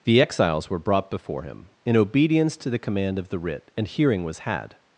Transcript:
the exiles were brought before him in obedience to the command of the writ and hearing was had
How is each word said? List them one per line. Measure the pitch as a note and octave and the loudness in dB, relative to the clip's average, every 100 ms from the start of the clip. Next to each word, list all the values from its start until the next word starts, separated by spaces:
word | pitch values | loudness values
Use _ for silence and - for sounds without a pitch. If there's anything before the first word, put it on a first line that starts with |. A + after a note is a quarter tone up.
the | - A#2 | 4 4
exiles | D3 - F#2 D#2 - | 4 2 2 0 -4
were | F2+ | -6
brought | F#2 G2 - | 0 0 0
before | G2 - C#2+ | -10 -8 -10
him | D2 G1+ - _ | -10 -16 -20 _
in | - A2+ | 2 2
obedience | G#2 C3+ D#3 D#3+ D#3 - | 4 2 2 2 0 -2
to | C#3 | -6
the | A#2 | -4
command | - G2+ G2 F#2+ | -2 -2 -2 -4
of | F2+ | -6
the | F#2 | -6
writ | E2+ C#2+ _ | -6 -8 _
and | - G#2 | -6 -4
hearing | - D3 G2 | 2 2 2
was | E2 D#2 | -2 -6
had | - E2+ G#1+ - _ | -6 -6 -8 -20 _